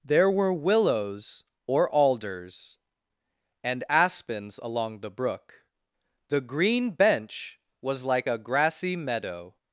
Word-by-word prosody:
There 155 +7 +5
were 195 -1 +2
willows 145 - 0 0.2
or - - +3
alders 105 -11 0 0.9
and 125 +1 -2
aspens 130 - +1
along 115 -2 -5
the 105 - -10
brook. 125 +7 -6 0.7
The 145 0 +2
green 200 - +1
bench 110 - +1 0.2
was 135 0 -3
like 130 -1 0
a 115 - -1
grassy 155 +10 +1
meadow. 110 - -6
130 Hz, 110 wpm, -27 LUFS, 110-165 Hz, 0.9 s, There